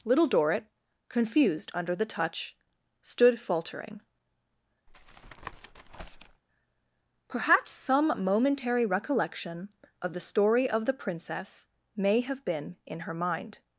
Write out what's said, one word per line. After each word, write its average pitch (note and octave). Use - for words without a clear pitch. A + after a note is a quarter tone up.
Little C#4
Dorrit, F3
confused A3+
under F3
the G#3
touch, -
stood A#3+
faltering. -
Perhaps E4
some D4
momentary A#3+
recollection F#3+
of E3
the F3
story A3+
of A3+
the C4
Princess E3+
may G#3
have C4
been E3
in E3
her E3+
mind. F3